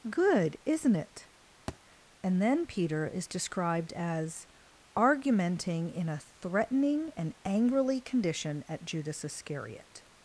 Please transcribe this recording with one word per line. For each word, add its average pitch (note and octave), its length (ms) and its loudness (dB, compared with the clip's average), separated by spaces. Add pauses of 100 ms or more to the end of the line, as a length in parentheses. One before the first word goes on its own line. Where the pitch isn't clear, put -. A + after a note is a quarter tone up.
Good, A3 560 4
isn't C#4+ 300 4
it? - 320 -6 (960)
And F#3 180 2
then C4+ 240 4
Peter D#3 420 0
is F3+ 220 -6
described E3+ 640 -2
as E3 540 -4 (500)
"argumenting F#3+ 1000 2
in E3+ 140 -2
a D3 140 -6 (180)
threatening C#4 760 0
and D#3+ 300 -4
angrily B3+ 580 2
condition D#3+ 680 -2
at D#3+ 160 -10
Judas D#3 400 -6
Iscariot." - 760 -12 (220)